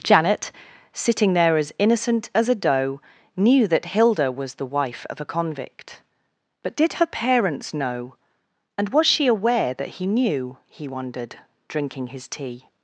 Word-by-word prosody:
Janet, - - +4 0.4
sitting 215 -5 +2
there 165 -2 +4
as 150 -1 -2
innocent 230 +1 +2
as 225 +4 +2
a 250 - +4
doe, 135 - 0 0.4
knew 235 +4 +5
that 165 - +1
Hilda 215 - +3
was 135 0 -8
the 135 - -6
wife 135 -2 -3
of 150 - -9
a - - -6
convict. 160 -4 -7 0.6
But - - -6
did 315 +2 +2
her 340 - +3
parents 235 - 0
know? 125 -3 -5 0.6
And 205 0 -1
was 310 +6 +4
she 295 -3 +5
aware 230 - +2
that 140 +2 -7
he 185 - -6
knew? 150 - -1
He 150 -4 -11
wondered, 130 -2 -8 0.3
drinking 140 -4 -5
his 130 0 -13
tea. 130 -3 -9
160 Hz, 160 wpm, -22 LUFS, -, 0.6 s, knew